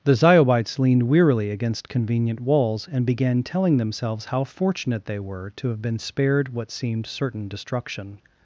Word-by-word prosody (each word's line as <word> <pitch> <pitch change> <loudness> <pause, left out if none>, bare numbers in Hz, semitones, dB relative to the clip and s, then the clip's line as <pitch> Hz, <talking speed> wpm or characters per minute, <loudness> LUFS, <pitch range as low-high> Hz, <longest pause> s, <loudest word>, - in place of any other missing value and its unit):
The 140 -1 +5
Zyobites 135 - +5
leaned 125 -2 +4
wearily 130 -6 +4
against 110 +1 -4
convenient 115 -2 -1
walls 120 -5 0
and 125 -2 -1
began 125 0 +1
telling 175 0 +1
themselves 110 -1 -4
how 130 +1 -2
fortunate 135 - -3
they 105 -1 -6
were 95 0 -10
to 135 - -5
have 115 -3 -4
been 115 0 -4
spared 140 +1 0
what 115 -2 -7
seemed 115 -3 -5
certain 110 -5 -6
destruction. 100 0 -8
120 Hz, 165 wpm, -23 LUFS, 110-135 Hz, -, The